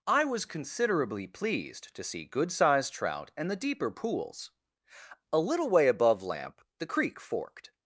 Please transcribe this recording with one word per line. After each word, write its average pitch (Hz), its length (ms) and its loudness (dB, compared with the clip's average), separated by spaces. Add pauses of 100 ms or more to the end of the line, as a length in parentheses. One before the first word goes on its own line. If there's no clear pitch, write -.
I 269 180 4
was 247 200 -2
considerably 139 800 -2
pleased 104 680 -6
to 95 80 -8
see 82 220 -8
good 160 260 -2
sized 143 420 2
trout 76 440 -4
and 165 140 -4
the 202 40 -2
deeper 269 360 -4
pools. - 600 -6 (800)
A 160 80 4
little 285 300 0
way 165 180 8
above 113 360 4
lamp 76 380 -8 (180)
the 165 80 -6
creek - 320 -4
forked. - 520 -8 (140)